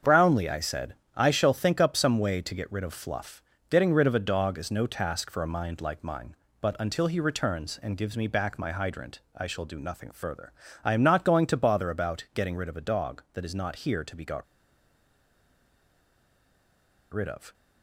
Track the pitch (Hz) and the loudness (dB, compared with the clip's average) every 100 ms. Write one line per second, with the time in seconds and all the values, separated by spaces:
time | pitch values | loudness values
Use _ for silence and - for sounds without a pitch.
0 | - 156 180 127 82 76 78 69 64 - | 8 8 8 4 2 -2 -4 -6 -8 -12
1 | _ - 135 143 151 131 180 175 160 - | _ 2 2 6 4 4 2 4 2 4
2 | 131 117 104 92 87 92 82 98 90 - | 2 4 2 0 -4 -8 -6 -6 -6 -8
3 | - 67 - - _ _ _ 165 185 156 | -8 -8 -8 -20 _ _ _ 4 6 6
4 | 139 120 101 95 98 92 85 107 120 - | 6 4 2 2 2 -2 -4 -2 -2 -2
5 | 87 85 - - 82 85 85 82 80 76 | -2 -4 -6 -4 -4 -4 -4 -6 -6 -6
6 | 82 71 60 - _ _ 107 - 107 - | -8 -10 -12 -20 _ _ -4 -2 -4 0
7 | 165 175 151 151 117 85 76 - 113 98 | 0 0 -2 0 -2 -2 -6 -8 -6 -4
8 | 107 113 110 104 101 - 85 87 95 - | -4 -2 -2 0 -2 -6 -8 -4 -4 -6
9 | 62 - _ - 90 - 80 80 76 85 | -14 -16 _ -10 -8 -6 -8 -8 -8 -10
10 | 55 - 85 71 - _ - - 113 110 | -16 -10 -8 -8 -16 _ -20 -6 0 4
11 | 143 180 180 165 160 131 120 104 90 80 | 4 4 4 4 4 2 4 2 0 -2
12 | 85 82 - - 95 87 85 80 78 107 | -2 -4 -6 -4 -2 -2 -6 -6 -2 -2
13 | 71 67 _ - 85 95 90 - 156 92 | -2 -8 _ -10 -6 -6 -6 -6 -4 -4
14 | 76 82 80 71 - _ _ _ _ _ | -4 -12 -8 -8 -10 _ _ _ _ _
15 | _ _ _ _ _ _ _ _ _ _ | _ _ _ _ _ _ _ _ _ _
16 | _ _ _ _ _ _ _ _ _ _ | _ _ _ _ _ _ _ _ _ _
17 | _ 104 87 - - _ _ _ | _ -4 -4 -6 -14 _ _ _